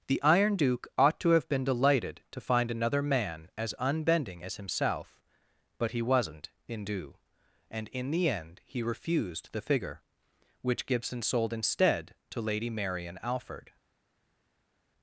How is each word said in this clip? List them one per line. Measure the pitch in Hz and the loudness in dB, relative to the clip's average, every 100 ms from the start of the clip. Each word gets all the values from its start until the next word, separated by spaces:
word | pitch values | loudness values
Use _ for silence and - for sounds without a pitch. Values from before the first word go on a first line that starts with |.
| - | 0
The | 135 | 2
Iron | 147 180 208 | 4 4 4
Duke | 196 135 123 - - | 4 2 2 -2 4
ought | 139 - | 4 4
to | 170 | 4
have | 165 - | 4 4
been | 135 | 0
delighted | 131 123 135 139 90 - _ | 0 2 4 4 0 -8 _
to | - | -12
find | - 120 120 | 0 2 2
another | 117 117 143 | 0 0 0
man | 143 135 98 80 80 - | 0 0 -2 -6 -12 -6
as | 113 - | -6 -2
unbending | 131 156 156 165 110 87 | -2 0 2 2 0 -8
as | 90 - | -8 -8
himself, | 98 - 131 78 - _ _ _ _ _ _ _ | -8 -2 0 0 -6 _ _ _ _ _ _ _
but | 113 | -2
he | 117 | 0
wasn't; | 117 131 92 78 - _ - | 2 2 2 -8 -18 _ -10
in | 113 | -6
due | 101 101 73 - _ _ _ _ _ | -4 -6 -6 -16 _ _ _ _ _
and | 110 110 | -8 -6
in | 127 131 | -6 -2
the | 165 170 | 0 0
end | 98 80 92 | -2 -6 -18
he | _ 123 | _ -4
refused | 117 113 - 165 98 82 - | -2 -4 0 0 0 -6 -8
the | 110 | -8
figure, | - 139 85 67 _ _ _ _ _ _ | 0 -2 -2 -10 _ _ _ _ _ _
which | 123 120 - | -2 -2 0
Gibson | 123 - 123 | -2 -2 -6
sold | - 123 113 | 0 0 0
instead | 113 - - 180 95 - - _ | -2 -4 2 2 2 -4 -18 _
to | - | -4
Lady | 110 107 117 | -2 -2 -2
Marian | 110 98 90 87 87 | -2 -2 -4 -6 -6
Alford. | 120 127 - 73 - _ _ _ _ _ _ _ _ _ _ _ _ _ | -4 -4 -6 -12 -12 _ _ _ _ _ _ _ _ _ _ _ _ _